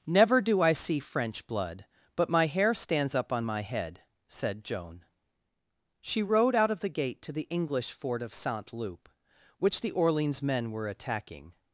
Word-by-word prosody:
"Never 220 +9 +8
do 215 -6 +3
I 165 -1 +7
see 160 0 -2
French 115 -5 -4
blood 95 -3 -5 0.3
but 175 -1 +2
my 165 -1 +5
hair 195 +8 +3
stands 145 - -1
up 130 -1 -1
on 120 -2 0
my 110 -2 -2
head," 105 - -5 0.3
said 105 +2 -5
Joan. 85 -3 -8 1.0
She 220 - -1
rode 220 +4 +4
out 220 -1 +6
of 215 -5 -2
the 200 - -1
gate 140 -9 -4
to 150 - -9
the 155 0 -5
English 155 -8 -2
fort 125 -5 -4
of 115 -1 -8
Saint 110 -3 -5
Loup, 110 -7 -8 0.5
which 195 - +2
the 225 - -2
Orleans 150 -5 +2
men 125 -5 -1
were 110 -1 -4
attacking. 100 - -7
140 Hz, 180 wpm, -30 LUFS, 110-175 Hz, 1.0 s, Never